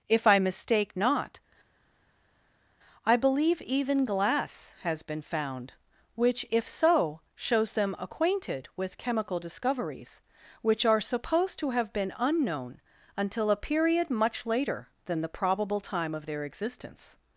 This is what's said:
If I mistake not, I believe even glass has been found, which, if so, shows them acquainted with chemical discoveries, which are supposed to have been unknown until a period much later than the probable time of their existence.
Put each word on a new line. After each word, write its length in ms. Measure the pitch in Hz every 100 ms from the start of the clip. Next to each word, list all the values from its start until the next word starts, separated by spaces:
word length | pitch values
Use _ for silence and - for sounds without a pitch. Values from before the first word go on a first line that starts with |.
| _
If 160 | 220
I 140 | 220 202
mistake 580 | 185 - - 220 208 180
not, 420 | 214 277 147 - _ _ _ _ _ _ _ _ _ _ _ _ _ _ - -
I 140 | - 233
believe 420 | 269 269 311 339
even 460 | - 269 269 277 254
glass 680 | 196 202 285 - - - -
has 180 | 175 160
been 180 | - 156
found, 540 | - 160 143 131 123 - _ _ _
which, 320 | - 240 247 -
if 160 | 226 -
so, 540 | - 320 330 160 156 _
shows 380 | - - 226 220
them 240 | - 196 185
acquainted 680 | 185 - 339 392 - 135 - -
with 220 | 190 -
chemical 420 | 254 226 208 175
discoveries, 840 | 170 - 247 269 170 143 - - _ _ - -
which 240 | 220 220 226
are 140 | 220
supposed 580 | - 240 - 320 381 -
to 120 | 285
have 220 | 240 220
been 220 | 214 190 -
unknown 640 | 254 330 233 147 123 131 _ _ _ -
until 340 | 202 233 214
a 60 | 202
period 560 | - 302 320 339 339
much 340 | 226 226 - 233
later 440 | 233 277 113 - _ -
than 160 | 165
the 120 | 160
probable 460 | - 185 190 202 208
time 340 | - 180 165
of 120 | 156 147
their 180 | 147
existence. 720 | 147 - 220 - - - - - _